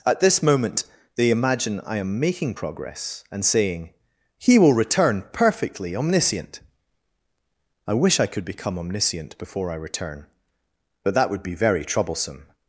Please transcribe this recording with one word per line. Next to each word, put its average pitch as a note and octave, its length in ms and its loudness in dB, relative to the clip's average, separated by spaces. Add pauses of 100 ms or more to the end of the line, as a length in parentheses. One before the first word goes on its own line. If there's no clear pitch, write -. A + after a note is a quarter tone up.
at B2 140 2
this F#3 220 4
moment C#3 440 2 (300)
they A#2+ 160 4
imagine A#2 540 0
I G#2+ 120 -4
am G2 220 -4
making D3+ 360 -2
progress - 800 -10
and G2 140 -6
saying, F2+ 460 0 (480)
He B3 200 6
will D#3 160 8
return A2+ 580 2
perfectly G2 640 -2
omniscient! C#3+ 640 -2 (1300)
I G#2 80 0
wish F3 260 2
I G#2+ 60 4
could G2 180 -6
become F2+ 340 -6
omniscient F2 600 -6
before F#2+ 320 -6
I E2 60 -6
return; D#2 500 -10 (800)
but G2 100 0
that A#2+ 160 2
would F#2+ 120 -4
be F2+ 120 -6
very F2+ 320 2
troublesome. D#2+ 600 -4 (220)